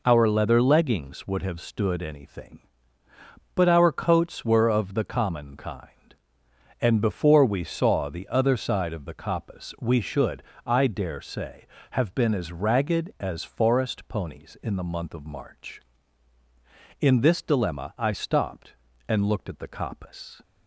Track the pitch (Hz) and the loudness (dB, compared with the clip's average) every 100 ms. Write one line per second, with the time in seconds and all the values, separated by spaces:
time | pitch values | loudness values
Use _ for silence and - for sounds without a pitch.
0 | - 120 110 107 107 117 127 151 151 98 | 6 6 6 2 4 4 6 4 2 -2
1 | 69 - - 95 92 85 - - 98 90 | -4 -12 -4 -4 -2 -6 -10 -2 0 0
2 | 80 73 71 - - 76 _ _ _ _ | -6 -10 -14 -16 -16 -20 _ _ _ _
3 | _ - - - _ - 175 170 175 - | _ -20 -20 -20 _ 2 4 6 4 2
4 | - 170 170 - 117 113 113 107 98 98 | 2 4 2 -4 2 4 4 2 0 -4
5 | 101 135 104 82 71 69 - 67 - _ | -2 -2 -2 -4 -10 -12 -10 -12 -16 _
6 | _ - _ _ _ _ _ _ 120 110 | _ -20 _ _ _ _ _ _ 0 2
7 | 104 - 151 151 131 98 85 - 120 90 | 0 2 6 6 6 2 -4 0 2 2
8 | 73 82 95 123 131 127 - 101 87 80 | -2 -8 -4 0 0 0 -2 -2 -2 -6
9 | 69 - - 92 - - - - 117 123 | -10 -10 -6 -6 -8 -18 -18 -6 0 0
10 | - 143 110 71 - - - 127 135 104 | 0 0 0 -2 -14 -16 -2 0 0 -2
11 | 90 73 - - 73 - _ - - - | -4 -6 -8 -8 -8 -12 _ -20 -8 -4
12 | 107 - 113 104 85 85 107 123 147 170 | -2 0 0 0 -4 -2 0 0 0 -4
13 | 165 _ 95 82 - - 113 123 131 - | -4 _ -6 -6 -10 0 2 2 -2 -8
14 | - 110 85 73 73 - 113 95 90 85 | -8 -6 -6 -10 -20 -10 -4 -4 -2 -4
15 | 85 80 73 71 - - - - _ _ | -6 -8 -10 -12 -14 -16 -18 -18 _ _
16 | _ _ _ _ _ _ _ - - - | _ _ _ _ _ _ _ -20 -20 0
17 | 143 127 135 175 - 139 98 71 69 - | 2 4 4 2 0 0 0 -2 -10 -4
18 | 113 110 - 151 - - - _ _ _ | -4 -4 -2 -2 -2 -8 -20 _ _ _
19 | - 107 101 104 - 80 80 - 78 - | -2 0 2 0 -4 -12 -12 -8 -8 -8
20 | - - - - _ _ | -18 -18 -20 -20 _ _